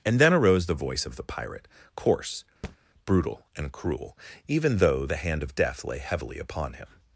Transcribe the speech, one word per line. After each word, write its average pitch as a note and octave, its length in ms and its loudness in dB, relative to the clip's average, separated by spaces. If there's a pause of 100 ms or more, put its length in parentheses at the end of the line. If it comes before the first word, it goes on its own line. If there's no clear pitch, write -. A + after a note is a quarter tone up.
And A#2 140 2
then D#3+ 140 8
arose F#2+ 320 6
the F2 80 -2
voice C2+ 320 -4
of A#1+ 100 -12
the - 80 -14
pirate, - 440 -12 (280)
coarse, - 480 0 (600)
brutal E2 400 0 (100)
and D2 160 -8
cruel, - 460 -8 (300)
even D3+ 300 2
though C#2 280 4
the C#2 100 -2
hand D#2 260 -4
of D2 140 -8
death C2+ 300 -2
lay B1+ 140 -8
heavily D2 400 -8
upon C#2 340 -8
him. - 140 -18 (280)